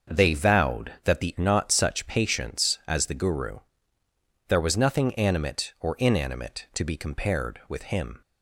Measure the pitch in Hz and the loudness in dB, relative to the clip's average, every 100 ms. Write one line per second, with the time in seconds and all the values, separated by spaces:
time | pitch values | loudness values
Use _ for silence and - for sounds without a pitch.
0 | - 80 98 76 101 104 71 58 - - | -2 4 4 6 4 4 4 -2 -10 -6
1 | - 85 87 - 92 101 - - - - | 0 0 -2 0 2 2 2 0 0 -2
2 | - - 110 - 58 - - - - 78 | -4 -2 -2 -2 -6 -4 -4 -4 -4 -2
3 | - 65 92 76 57 50 _ _ _ _ | -2 -2 -2 -2 -6 -10 _ _ _ _
4 | _ _ _ _ _ 90 80 90 135 147 | _ _ _ _ _ 2 4 2 2 2
5 | 131 - 101 87 73 - - _ - - | 0 2 2 2 -2 -6 -10 _ -6 0
6 | 127 98 67 62 60 - - - 78 78 | 2 2 0 -6 -10 -12 -12 -6 -4 -4
7 | 78 71 101 82 58 - - - - 101 | -6 -4 -2 -2 -4 -10 -10 -10 -4 -4
8 | 64 58 _ _ | -4 -12 _ _